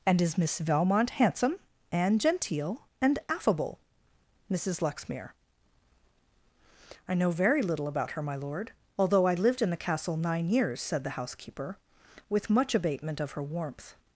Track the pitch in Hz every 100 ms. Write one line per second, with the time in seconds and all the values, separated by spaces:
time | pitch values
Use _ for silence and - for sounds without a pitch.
0 | - 180 170 165 160 - 160 151 185 202
1 | 240 - 226 - 247 370 _ _ _ 175
2 | 185 214 302 359 - 147 151 233 _ _
3 | 262 285 - 339 - 160 139 - _ _
4 | _ _ _ _ _ 185 196 175 156 -
5 | - 131 98 _ _ _ _ _ _ _
6 | _ _ _ _ _ _ _ - - -
7 | - 180 180 165 196 302 254 151 147 143
8 | 123 - 147 139 143 151 220 - _ -
9 | 185 190 180 175 214 254 196 170 - 156
10 | - 160 170 165 170 240 180 123 - 151
11 | 131 - 123 - - - 139 196 _ _
12 | - - _ 208 - 214 262 202 165 143
13 | 156 147 143 - 143 165 156 - - -
14 | _